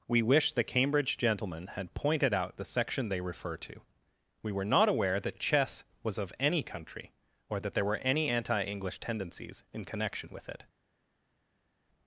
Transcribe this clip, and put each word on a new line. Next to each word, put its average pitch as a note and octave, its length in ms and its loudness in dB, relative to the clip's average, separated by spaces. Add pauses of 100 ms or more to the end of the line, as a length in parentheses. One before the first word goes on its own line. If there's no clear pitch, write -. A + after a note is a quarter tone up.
We A#2+ 140 4
wish C3 300 4
the B2 120 2
Cambridge C#3 540 2
gentlemen F#2+ 500 0
had F#2+ 260 -6
pointed D3 400 2
out F#2 240 -2
the G2 80 -6
section A#2+ 440 -2
they F#2+ 120 0
refer F2 360 -6
to. - 240 -12 (600)
We G#2+ 80 -2
were G2 140 0
not D#3+ 240 6
aware G2+ 300 2
that - 200 -4
chess - 440 2 (200)
was G#2 140 -2
of G2+ 220 -4
any D3+ 240 2
country, - 480 -10 (380)
or G#2 100 0
that G2 140 -4
there G2+ 120 2
were G#2 120 2
any C#3 320 2
anti A#2+ 360 0
English G2 360 -4
tendencies F#2 640 -6 (100)
in G#2+ 120 -6
connection - 460 -6
with - 180 -10
it. - 140 -12 (1400)